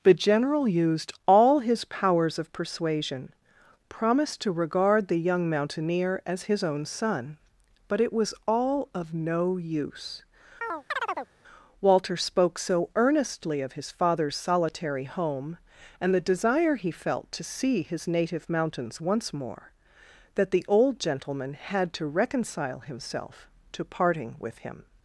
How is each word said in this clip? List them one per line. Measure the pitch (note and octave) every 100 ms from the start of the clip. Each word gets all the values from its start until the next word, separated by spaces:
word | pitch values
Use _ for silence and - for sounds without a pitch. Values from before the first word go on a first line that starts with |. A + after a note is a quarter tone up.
The | G3
general | F3+ G3+ G#3+ C4 D4+ B3+
used | E3+ E3 D#3+ - - -
all | G3+ A#3+ D4
his | A3+ A3+
powers | - - G3 F3 E3 D#3+
of | D#3
persuasion, | - E3+ - E3 D#3 D3 C3 C3+ _ _ _ _ _ _
promised | - A3 C4 D4+ -
to | A3
regard | E3 E3 F#3 G3 G#3+ F#3+
the | E3+
young | E3+ F3+ E3+
mountaineer | D#3 D3 - D#3+ F3 F3+ F#3+
as | - F3+
his | - G#3
own | F3 D3
son; | D3+ - A3 E3 B2+ D3+ _ _ _ _ _
but | G#3
it | A#3
was | A3+ G#3 - -
all | A3+ B3+ C#4+ -
of | F#3 D#3+
no | E3 D#3+ E3+ F3+ F#3
use. | E3 D#3 C#3 - - - _ _ - - A#4 D#4+ - C#5+ A4 F4 B3 _ - - - _
Walter | G3 F#3 F#3 F3
spoke | - - F3+ -
so | - F3 F3
earnestly | - B3 D4+ C4 - E3 D3
of | C3+
his | - -
father's | - F3 E3+ D3 -
solitary | - F3+ D#3+ - D#3 C3+ C3
home, | - D#3+ C#3 C#3+ E3+ _ - - -
and | F#3
the | F#3
desire | - F#3 A3+ C#4+ E4 C#4
he | F3
felt | - - C3+ -
to | -
see | E3+ - C4 G#3
his | D3 D#3+ -
native | E3+ E3 D#3+ -
mountains | E3 D#3+ D#3 A#2 -
once | E3 A3 -
more, | D3 A#2+ F2 - _ _ _ - - _ -
that | F#3+
the | F#3+ -
old | G3+ C4+ A#3
gentleman | E3+ C#3 - C#3 C3+
had | C#3+ - G3 F3+
to | - D3+
reconcile | D#3+ A#3+ C4+ G#3+ - C#3 C3+
himself | - A#2+ - C#3 - - - _ _
to | -
parting | - - F3+ E3 A#2 B2
with | A2+ -
him. | A#2+ - - _